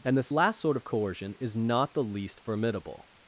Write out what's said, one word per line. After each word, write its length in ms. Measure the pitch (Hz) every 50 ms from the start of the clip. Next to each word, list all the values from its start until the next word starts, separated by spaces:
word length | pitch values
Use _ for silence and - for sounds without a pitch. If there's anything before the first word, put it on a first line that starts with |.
| -
And 140 | 131 131
this 160 | 135 127 -
last 300 | 143 156 175 208 220 -
sort 160 | - 156 139
of 80 | 123 -
coercion 500 | - - 110 104 98 87 - 95 98 101 -
is 180 | 131 117 104
not 380 | 113 113 117 117 123 139 - -
the 100 | 151 131
least 400 | 107 101 101 98 95 - - -
formidable. 640 | - 107 104 113 117 104 98 - 82 - - - - - - -